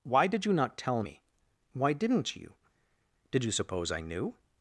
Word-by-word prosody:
"Why 135 +4 +6
did 220 0 -1
you 205 - +4
not 130 -8 +2
tell 120 -3 0
me 105 - -6 0.5
why 140 +3 +3
didn't 225 - +1
you? - - -17 0.8
Did 130 -3 +2
you 110 - 0
suppose 90 -4 -1
I 80 - -2
knew? 80 +2 -5
130 Hz, 180 wpm, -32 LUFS, -, 0.8 s, Why